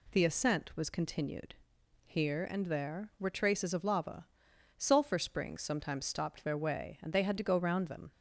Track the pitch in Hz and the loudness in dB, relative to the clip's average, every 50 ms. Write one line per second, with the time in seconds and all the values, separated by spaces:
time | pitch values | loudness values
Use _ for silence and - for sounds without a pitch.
0 | _ - - 196 175 165 - - - 254 208 165 - - - - 160 - - - | _ 2 4 4 4 4 4 2 2 2 2 2 -2 -6 -6 -6 -6 -4 -2 -2
1 | 165 - - - 147 139 - - - - - - - _ _ _ _ _ _ _ | -2 -2 -2 -4 -4 -2 -4 -8 -12 -14 -18 -20 -20 _ _ _ _ _ _ _
2 | _ - - 165 156 147 143 156 185 - 185 196 196 175 156 143 143 143 156 180 | _ -4 -2 0 0 0 0 -2 -2 -2 -2 -4 -2 -2 -2 -2 -2 -4 -6 -8
3 | 214 - _ _ 190 190 - - - 202 202 - - 175 185 170 190 208 208 180 | -10 -10 _ _ -4 -4 -2 2 2 2 2 2 0 -2 -2 0 0 0 0 0
4 | 156 - - - 170 _ _ _ _ _ _ - - _ _ _ - - 277 294 | 0 -4 -10 -12 -16 _ _ _ _ _ _ -20 -20 _ _ _ 4 6 6 6
5 | 285 - 196 165 - - - 147 143 - - - - - 151 151 - 147 143 135 | 6 4 0 0 0 -2 -4 -4 -4 -4 -8 -8 -4 -4 -4 -4 -2 -4 -6 -4
6 | - - - - 151 156 - - - 151 151 147 156 156 143 - - - 139 - | -4 -4 -4 -4 -4 -4 -6 -6 -4 -4 -2 0 0 -2 -2 -2 -6 -8 -12 -10
7 | - 160 160 196 190 196 202 196 202 - 185 180 175 175 175 190 185 156 - - | -8 0 2 2 2 2 0 0 2 2 4 4 4 2 2 2 0 -2 -6 -10
8 | - 160 _ _ | -12 -14 _ _